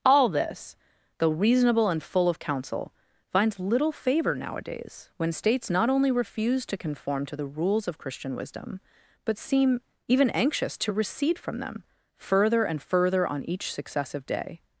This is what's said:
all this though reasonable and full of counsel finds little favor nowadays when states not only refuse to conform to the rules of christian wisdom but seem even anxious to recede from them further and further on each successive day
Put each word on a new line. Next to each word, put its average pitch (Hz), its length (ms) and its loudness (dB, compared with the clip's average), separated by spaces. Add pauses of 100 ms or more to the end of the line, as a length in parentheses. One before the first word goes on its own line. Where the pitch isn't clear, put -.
all 262 260 6
this - 460 -4 (440)
though 165 100 4
reasonable 226 600 4
and 160 120 0
full 180 260 2
of 170 120 0
counsel - 540 -4 (360)
finds 208 300 2
little 233 320 0
favor 254 440 0
nowadays - 840 -10
when 165 140 0
states 233 380 -2
not 196 200 2
only 269 220 2
refuse 240 540 -2
to - 120 -6
conform 143 500 -4
to - 80 -8
the 143 100 -4
rules 175 420 -2
of 160 100 -6
christian - 380 -8
wisdom - 460 -8 (440)
but 220 120 0
seem 262 440 2 (260)
even 262 240 4
anxious 202 480 -2
to - 120 -2
recede 220 480 -2
from - 200 -6
them - 240 -8 (320)
further 214 480 2
and 151 180 -2
further 180 440 2
on 143 200 -4
each - 280 -4
successive 143 520 -6
day - 360 -6 (200)